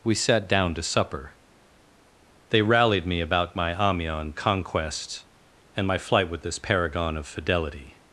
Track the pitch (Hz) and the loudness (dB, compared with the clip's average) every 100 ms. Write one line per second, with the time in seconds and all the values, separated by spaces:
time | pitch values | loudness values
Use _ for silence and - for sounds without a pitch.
0 | 117 104 - 113 95 98 90 80 87 117 | 0 0 2 2 4 2 2 -2 -2 0
1 | 95 71 67 - _ _ _ _ _ _ | -2 -6 -12 -20 _ _ _ _ _ _
2 | _ _ _ _ _ 113 104 117 117 98 | _ _ _ _ _ 2 6 6 6 2
3 | 87 87 80 87 87 - 85 87 101 90 | 0 -2 0 0 0 -2 -4 0 0 0
4 | 82 78 78 76 110 98 87 87 78 - | -2 -4 -6 -4 0 0 -2 -4 -4 -8
5 | - - - _ _ _ _ - 95 92 | -10 -14 -16 _ _ _ _ -4 -2 -2
6 | - 110 87 82 87 - - 95 85 82 | 2 2 2 -4 -8 -8 0 0 2 -2
7 | 82 78 76 - 80 87 78 73 67 - | -2 -4 -8 -6 0 0 0 -8 -18 -20
8 | _ | _